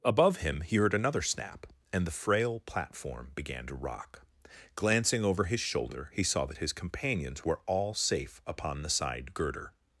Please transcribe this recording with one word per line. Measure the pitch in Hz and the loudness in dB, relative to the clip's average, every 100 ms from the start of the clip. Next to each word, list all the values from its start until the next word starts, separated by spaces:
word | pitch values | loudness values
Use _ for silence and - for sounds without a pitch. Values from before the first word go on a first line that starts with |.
Above | 127 110 180 180 | 4 8 6 6
him | 80 71 | -2 -2
he | 82 107 | 2 4
heard | 104 | 4
another | 104 127 117 | 4 2 0
snap, | - - 98 - - - _ | -2 -4 -6 -12 -18 -20 _
and | 95 85 | -2 0
the | - | -2
frail | - 104 120 113 | 2 4 2 -2
platform | - - 73 - 69 60 60 | -4 -6 -6 -8 -10 -8 -10
began | - 71 64 62 | -8 -8 -8 -8
to | |
rock. | 67 65 55 - - - _ - - - | -6 -6 -8 -12 -18 -20 _ -20 -20 -16
Glancing | - 107 110 113 117 | -2 4 4 4 2
over | 104 92 | 2 2
his | 90 113 | 2 0
shoulder, | - - 60 62 - | 0 -2 -4 -8 -6
he | - | 0
saw | 90 87 67 | 2 2 -2
that | - | -2
his | 78 | -4
companions | - 87 - 139 104 67 69 | -4 -8 -4 -2 -2 -4 -4
were | 80 80 - | -2 -2 0
all | 95 101 | -2 -2
safe | 110 - 87 69 - - | -2 0 0 -2 -10 -10
upon | 82 78 71 | -6 -6 -4
the | 78 | -2
side | - 71 62 64 | -2 0 -4 -8
girder. | - 76 - - _ _ _ | -2 -2 -2 -12 _ _ _